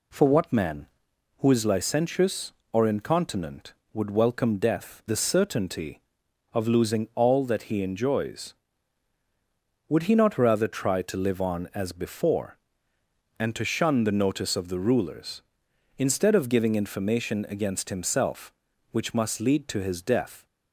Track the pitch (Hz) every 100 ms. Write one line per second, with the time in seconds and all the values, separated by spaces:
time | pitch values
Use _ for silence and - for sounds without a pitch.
0 | _ - 143 147 - 117 87 76 - _
1 | _ _ _ _ 139 123 107 95 - 147
2 | 165 - 190 - - _ _ 113 110 107
3 | - 165 170 101 78 69 - _ _ 107
4 | 104 104 117 - 120 101 113 92 - -
5 | - 107 - 180 196 120 90 - 76 -
6 | _ _ _ _ _ 117 110 117 110 110
7 | 110 - 120 135 131 107 - 104 95 95
8 | 127 123 69 - - _ _ _ _ _
9 | _ _ _ _ _ _ _ _ _ 156
10 | 170 226 220 - 120 107 110 - 107 92
11 | 92 95 98 92 92 87 87 104 92 87
12 | 87 - 170 98 57 - _ _ _ _
13 | _ _ _ _ 113 113 107 - 165 131
14 | 107 101 98 - 95 101 90 92 98 131
15 | 82 58 - - _ _ _ _ _ -
16 | 135 - 202 214 123 120 113 107 101 -
17 | 101 117 - 104 104 101 104 95 - 95
18 | 85 135 98 64 - _ _ _ _ 113
19 | - 117 110 - 113 147 139 107 95 87
20 | - 113 - - _ _ _